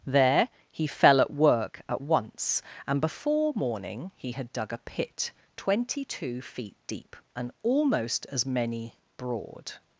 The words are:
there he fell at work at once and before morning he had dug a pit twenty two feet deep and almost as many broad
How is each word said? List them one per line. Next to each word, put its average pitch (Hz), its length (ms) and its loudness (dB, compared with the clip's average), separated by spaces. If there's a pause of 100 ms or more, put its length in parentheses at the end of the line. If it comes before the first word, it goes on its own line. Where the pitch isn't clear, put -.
there 135 420 4 (240)
he 156 160 -2
fell 139 340 6
at - 100 2
work 127 560 2
at 123 140 -2
once 135 640 -2 (240)
and 139 140 2
before 302 540 0
morning 120 640 -4
he - 160 -8
had 127 200 -8
dug 110 200 -4
a 120 60 -6
pit - 540 -6 (240)
twenty 240 480 -2
two 127 380 -6
feet - 340 -10 (100)
deep - 300 -10 (180)
and 123 160 -6 (120)
almost 233 680 0
as 131 140 -4
many 117 500 -4 (220)
broad - 560 -8 (280)